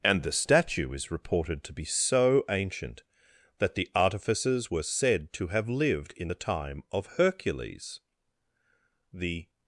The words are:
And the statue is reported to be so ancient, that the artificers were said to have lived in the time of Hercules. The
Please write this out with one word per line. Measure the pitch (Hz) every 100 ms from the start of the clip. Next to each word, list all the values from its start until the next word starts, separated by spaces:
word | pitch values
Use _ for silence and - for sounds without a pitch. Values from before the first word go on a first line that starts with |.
And | 101 98
the | 73
statue | - - 151 - - 65
is | 69 -
reported | 82 - 87 80 73
to | -
be | 71
so | 80 - - 131 127 135 -
ancient, | 98 95 - 60 58 _ _ _ _ _ _
that | 98
the | - 90
artificers | 92 92 104 - 107 127 127 117
were | 82
said | - - 131 95 76
to | - 90
have | 107 107
lived | 127 151 76 76 -
in | 85
the |
time | - - 85 71 71 -
of | 95 - -
Hercules. | 185 185 101 69 57 50 - - _ _ _ _ _ _ _ _ _ _ _
The | 87 90 85 82 _